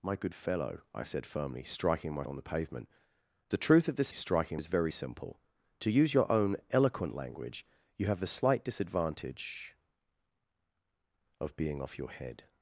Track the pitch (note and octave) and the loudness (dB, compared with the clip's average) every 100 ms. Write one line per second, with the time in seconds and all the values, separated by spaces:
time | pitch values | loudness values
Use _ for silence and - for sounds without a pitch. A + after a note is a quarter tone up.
0 | F#2+ G2 F#2 - - F2+ C2 G1+ _ G#1+ | -2 -2 -4 -4 -2 -2 -2 -6 _ -6
1 | - C#2 - D2+ C#2+ B1 - - F2 D#2+ | -4 -4 -4 -4 -4 -6 -2 2 4 2
2 | D#2+ D2 C#2+ C#2 - E2 D#2+ A#1+ - _ | 0 -4 -4 -8 -4 -4 -2 -8 -12 _
3 | _ _ _ _ _ G2+ - D#3+ D#3+ C3+ | _ _ _ _ _ -2 8 8 6 0
4 | C#3 - - E2+ D#2+ D#2 D#2 F2+ E2 - | -2 -2 0 2 2 -4 0 0 2 0
5 | C2 B1 - - _ _ _ _ A2 A#2 | -4 -8 -12 -14 _ _ _ _ 2 4
6 | D3+ C3+ - A2 G2+ G2 _ B2+ C3+ - | 6 4 4 4 4 0 _ 4 4 2
7 | E2 A#1+ B1+ A#1+ A#1+ - - _ _ - | -4 -4 -8 -8 -8 -10 -16 _ _ -4
8 | G2+ F#2 F#2 - C3 C3 - - E2 F2+ | 0 0 2 2 4 2 0 -4 -2 0
9 | E2 D2+ C2+ C2+ - - - _ _ _ | -2 -4 -8 -10 -10 -12 -16 _ _ _
10 | _ _ _ _ _ _ _ _ _ _ | _ _ _ _ _ _ _ _ _ _
11 | _ _ _ _ D2 - D#2 C#2+ C2+ - | _ _ _ _ -8 -4 -4 -4 -8 -8
12 | B1+ - B1+ A#1+ _ _ | -12 -10 -12 -12 _ _